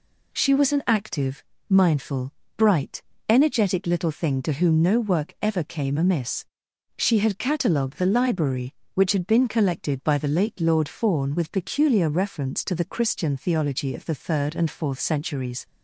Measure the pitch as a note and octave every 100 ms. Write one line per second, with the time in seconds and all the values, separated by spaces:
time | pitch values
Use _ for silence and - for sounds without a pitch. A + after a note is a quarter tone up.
0 | _ _ _ - - C#4 C#4 C#4+ - G#3+
1 | - - C3+ C#3 _ _ _ F#3+ F3+ D3
2 | - C3+ C3 _ - - A3 E3 B2+ -
3 | _ - - A#3+ D4+ A#3+ G3+ F3 E3+ E3+
4 | E3 - D#3 C3+ C#3+ C#3+ F3 D#3+ E3+ A3+
5 | G#3 E3+ C#3+ _ G#3+ G3 D3 D#3 C#3 C#3+
6 | F3+ E3 A#2+ - - _ _ _ _ -
7 | - A3 G#3+ G3 B3+ D4+ G3+ D3+ C3+ -
8 | F#3 A#3 B3+ F#3 C#3+ C3 B2 _ - -
9 | G3 G3 F3 A3+ B3+ A#3 G3 E3+ - C3+
10 | - C#3+ D3 D#3 G#3+ - E3 D#3+ D#3 -
11 | A3 D#3 C3+ D#3 E3 G3 - - D4+ A3
12 | D#3+ D3+ G3+ - C3+ - - E3 - -
13 | A#3 - D3+ C#3 - D#3+ D3 C3+ C3+ B2+
14 | - D3+ - D#3 C#3+ E3+ E3 - C#3+ C3+
15 | - D3+ - C#3 B2 B2 - _